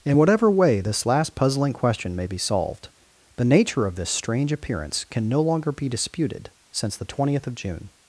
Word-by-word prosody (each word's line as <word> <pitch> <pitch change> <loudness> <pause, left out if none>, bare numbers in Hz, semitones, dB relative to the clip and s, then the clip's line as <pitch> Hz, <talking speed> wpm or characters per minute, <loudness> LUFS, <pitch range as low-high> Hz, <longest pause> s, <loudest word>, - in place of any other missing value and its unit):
"In 145 0 +3
whatever 215 +9 +6
way 180 - +5
this 105 +2 -2
last 150 +6 +1
puzzling 135 0 +1
question 110 -7 -1
may 90 0 -4
be 90 0 -8
solved, - - -2 0.5
the 120 - -2
nature 145 - +4
of 95 -3 -5
this 85 -3 -5
strange 135 +6 -1
appearance 80 - -4
can 110 -2 -4
no 140 +6 +2
longer 160 -2 0
be 140 -1 -5
disputed 115 -3 -4 0.2
since 105 -2 -3
the - - -10
twentieth 140 +7 -2
of 125 -2 -7
June. 100 -1 -9
125 Hz, 195 wpm, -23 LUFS, 105-150 Hz, 0.5 s, whatever